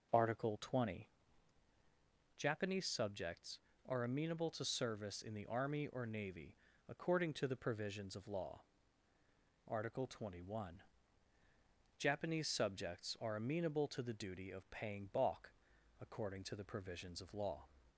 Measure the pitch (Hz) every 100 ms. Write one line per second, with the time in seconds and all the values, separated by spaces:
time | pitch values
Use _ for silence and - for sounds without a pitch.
0 | _ 120 113 110 113 107 - 131 113 90
1 | - - _ - - - _ _ - _
2 | _ _ _ - 147 156 190 190 - -
3 | 107 101 85 87 - - _ - - 127
4 | 120 135 160 165 160 - 139 - 120 104
5 | 104 - - 107 101 117 139 147 147 127
6 | 117 107 101 87 71 - - - - 127
7 | - 175 170 139 135 127 139 110 104 101
8 | 98 101 92 98 87 - - _ _ _
9 | _ _ _ _ _ _ - 113 110 -
10 | 127 - 107 87 90 110 95 82 - _
11 | _ _ _ _ - - _ - - -
12 | 147 139 165 160 147 - 110 98 92 90
13 | - - 117 107 117 165 170 151 143 -
14 | 120 110 101 92 95 92 - - 110 101
15 | 98 131 120 - - - - - - -
16 | - - 104 98 95 104 98 110 92 87
17 | 92 85 92 104 101 71 - - -